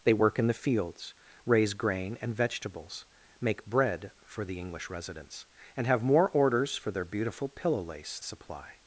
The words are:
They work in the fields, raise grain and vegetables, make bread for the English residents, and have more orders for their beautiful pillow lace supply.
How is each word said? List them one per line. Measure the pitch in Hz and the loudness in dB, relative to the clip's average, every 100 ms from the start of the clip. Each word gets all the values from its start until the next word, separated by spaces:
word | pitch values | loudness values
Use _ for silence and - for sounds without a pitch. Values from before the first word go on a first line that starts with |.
They | - | 4
work | 110 107 - | 6 6 6
in | 117 | 2
the | |
fields, | 117 147 113 85 - - - - - | 2 0 0 0 -8 -16 -16 -20 -10
raise | - 113 107 | 4 4 4
grain | 101 110 95 95 120 | 0 -2 0 -4 -6
and | 120 | -6
vegetables, | 110 117 - 104 90 80 - - _ _ _ | -2 -2 -2 -8 -10 -14 -16 -18 _ _ _
make | 120 104 | -2 -2
bread | - 120 127 85 98 _ | 0 2 2 0 -8 _
for | - - | -14 -8
the | 95 90 | -6 -6
English | 90 85 - | -8 -8 -8
residents, | 87 87 78 73 - - - - | -8 -8 -12 -14 -16 -18 -20 -12
and | - 123 | -4 2
have | 123 | 2
more | 123 147 185 | 6 4 6
orders | 147 135 120 139 | 4 4 4 0
for | - 110 | -4 -6
their | 95 | -4
beautiful | 87 104 113 - 139 | -4 -4 -4 -4 -8
pillow | - 175 123 | -4 -2 -2
lace | 85 78 78 - | -4 -10 -10 -10
supply. | - - - 76 71 - | -12 -14 -12 -12 -12 -20